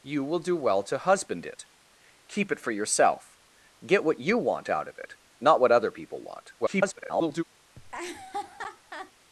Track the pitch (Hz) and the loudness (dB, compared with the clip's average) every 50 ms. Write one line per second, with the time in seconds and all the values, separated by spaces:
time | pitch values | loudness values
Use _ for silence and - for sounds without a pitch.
0 | - 135 147 143 135 143 165 175 175 180 180 165 135 113 95 98 104 - 143 131 | -8 -4 -4 -2 -2 0 -2 -2 0 -2 -2 2 2 4 2 2 2 0 -6 -2
1 | - 180 196 190 - - 104 87 78 73 - - - _ _ _ _ _ _ _ | 4 4 4 4 2 -6 -8 -8 -6 -10 -14 -14 -20 _ _ _ _ _ _ _
2 | _ - _ _ _ - - 208 202 - 147 - - 123 113 101 107 - - - | _ -20 _ _ _ -8 -4 -4 -2 -2 -2 -4 -4 -6 -4 -4 -2 0 4 4
3 | - 90 71 - - - - _ _ _ _ _ _ _ _ _ - 113 175 202 | 4 4 4 0 -10 -20 -20 _ _ _ _ _ _ _ _ _ 0 2 2 4
4 | - 160 - - 123 165 226 240 160 113 90 73 - - 90 76 76 - - - | 4 2 0 0 0 0 0 2 2 0 -2 -2 -2 -2 -2 -2 -2 -6 -12 -14
5 | - - - _ _ _ _ _ 117 139 - 113 123 117 117 120 110 95 - - | -16 -16 -18 _ _ _ _ _ 4 4 6 6 6 6 6 6 4 2 -4 -8
6 | 76 - - 64 57 - - - _ - - _ 117 - - 196 196 196 - - | -14 -12 -12 -12 -12 -14 -16 -16 _ -20 -6 _ -2 0 2 2 0 0 -2 -12
7 | - - - - 165 160 147 165 165 _ _ _ _ _ _ - - - - 262 | -12 -4 -2 0 0 0 -2 -4 -8 _ _ _ _ _ _ -20 -18 -14 -12 -12
8 | 349 359 320 - 762 762 - 403 392 370 - - 440 427 392 _ _ _ 330 302 | -12 -12 -12 -14 -16 -10 -10 -10 -10 -10 -14 -14 -14 -14 -14 _ _ _ -16 -16
9 | 370 359 _ _ _ _ | -16 -16 _ _ _ _